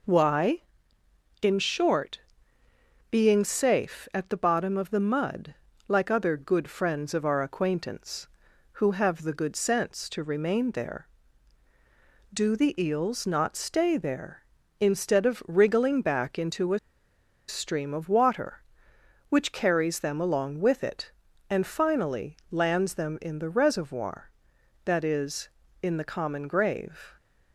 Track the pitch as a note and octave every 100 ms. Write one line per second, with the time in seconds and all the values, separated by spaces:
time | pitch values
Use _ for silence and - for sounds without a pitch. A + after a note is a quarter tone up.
0 | - E3+ D3+ D3 F#3 E4+ _ _ _ _
1 | _ _ _ _ G#3 G3 - - E4+ E3+
2 | - - _ _ _ _ _ _ _ _
3 | _ A3 A3 G#3 G3+ - C4 F3 - -
4 | - F#3+ - G3+ F3 E3+ F#3+ G3 F#3+ G#3
5 | G3+ C4 A3 - - - _ _ - G3
6 | F#3 A3 F3+ D3+ C#3 F3 D3 - F3+ D3
7 | D3 E3 D3 C#3+ C3+ - F#3+ F3+ - -
8 | - - - _ _ _ _ - G#3 F#3
9 | G3+ E3+ D#3+ D3 D#3 - - A#3 F3+ -
10 | - - D3+ D3 D#3+ G#3+ B3 B2 A#2 -
11 | - _ _ _ _ _ _ _ _ _
12 | _ _ _ G3+ G#3+ A3 C#4+ - E3 D3+
13 | F3+ A#3+ F#3+ D#3 D#3 - - D#4+ F4 D4+
14 | D#3 B2+ - - _ _ _ _ G3+ G3
15 | - G3+ A#3+ A3+ - E3+ G#3 A3+ C4 C#4
16 | D#3+ C3+ B2+ - E3 - F3+ G3+ _ _
17 | _ _ _ _ - - - D#3 C#3+ D3
18 | E3 G#3+ B3+ - - - - _ - -
19 | _ _ _ C#4+ C#4+ - G3+ E3+ D#3+ E3
20 | D#3 D3 F3 D3 C3+ D3 G#3+ C4 - -
21 | - _ _ _ _ G3 F#3 - D#4 D4+
22 | D#3+ B2 C3+ - _ E3+ E3+ F3 F#3+ -
23 | D3+ D#3 E3 D3+ D#3+ G3 D4 G#3+ D3 B2+
24 | G2+ - - _ _ _ _ _ - E3+
25 | D#3 D3+ C#3+ - - _ _ _ F3+ D#3+
26 | D#3 - D#3 C#3+ C#3+ F3 G#3 B2+ - -
27 | - - _ _ _